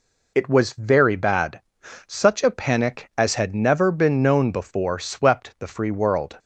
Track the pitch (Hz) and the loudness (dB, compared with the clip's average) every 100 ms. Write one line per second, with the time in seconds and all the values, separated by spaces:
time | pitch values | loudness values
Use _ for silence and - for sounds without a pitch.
0 | _ _ _ 135 131 131 120 - 110 135 | _ _ _ -4 2 2 2 -6 0 4
1 | 131 101 104 95 80 - _ _ - - | 4 2 -2 -2 -4 -8 _ _ -20 -20
2 | _ - 202 208 262 - - 120 120 - | _ 2 2 2 -2 -2 -2 0 -2 -4
3 | - - 113 - 101 104 117 151 185 165 | -12 -2 -2 -2 -4 0 0 2 0 2
4 | 160 139 135 143 127 92 - 98 92 90 | 0 2 2 2 0 -4 -6 -6 -4 -4
5 | - - 135 123 - _ 92 - 107 101 | -8 0 2 2 -4 _ -14 -6 -6 -2
6 | 107 92 73 - | 0 0 -4 -14